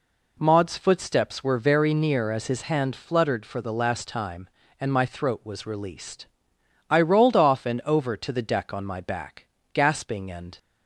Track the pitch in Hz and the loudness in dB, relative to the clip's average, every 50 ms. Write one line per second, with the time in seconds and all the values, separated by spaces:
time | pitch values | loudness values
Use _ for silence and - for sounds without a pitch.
0 | _ _ _ _ _ _ _ _ 156 156 160 170 175 170 - - - 190 185 180 | _ _ _ _ _ _ _ _ 2 6 6 6 4 2 -4 -2 2 2 2 2
1 | - - - 131 110 - - - - 135 131 117 110 143 147 151 151 151 151 151 | 0 0 0 0 0 0 -4 -4 -2 -2 -2 2 2 2 4 4 4 2 2 2
2 | 156 156 143 123 113 107 110 113 - - 131 123 - - 165 147 135 131 123 - | 0 0 0 0 0 -2 -2 -4 -2 -4 -6 -6 -4 -4 -2 0 0 -2 -4 -8
3 | - - 165 165 165 147 127 113 107 - - 127 110 117 110 117 120 120 120 - | -8 0 2 2 2 2 0 -4 -6 -8 -10 -8 -6 -4 -2 0 0 0 0 -2
4 | - - - 120 107 92 87 87 92 _ _ _ _ _ _ _ 135 135 139 131 | -6 -8 -6 -6 -6 -6 -8 -12 -14 _ _ _ _ _ _ _ -4 0 0 0
5 | 127 127 - - 151 135 113 - _ 113 101 - - 110 107 101 101 95 85 - | 0 0 -4 -4 -2 -2 -2 -4 _ -12 -12 -10 -8 -8 -8 -6 -8 -10 -10 -12
6 | - - - - - _ _ _ _ _ _ _ _ _ _ _ _ _ 151 165 | -16 -16 -16 -18 -20 _ _ _ _ _ _ _ _ _ _ _ _ _ 2 2
7 | 170 156 190 214 240 254 226 202 156 143 135 - - 123 120 123 - - 156 156 | 4 4 6 6 6 6 6 6 6 6 4 2 -2 -4 -4 -4 0 0 0 0
8 | 131 123 110 - - - 123 123 113 - 120 101 - - - 101 98 98 92 92 | 0 -2 -6 -6 -6 -4 -4 -4 -2 -2 -2 -2 -2 -4 -8 -8 -6 -6 -8 -8
9 | 90 - 95 87 76 69 _ - _ _ _ _ _ _ _ 151 143 151 151 - | -6 -6 -6 -6 -8 -12 _ -20 _ _ _ _ _ _ _ 2 2 2 2 0
10 | - - 117 98 95 95 87 87 87 87 - - _ _ _ _ _ | -8 -8 -8 -8 -8 -10 -10 -12 -12 -14 -16 -20 _ _ _ _ _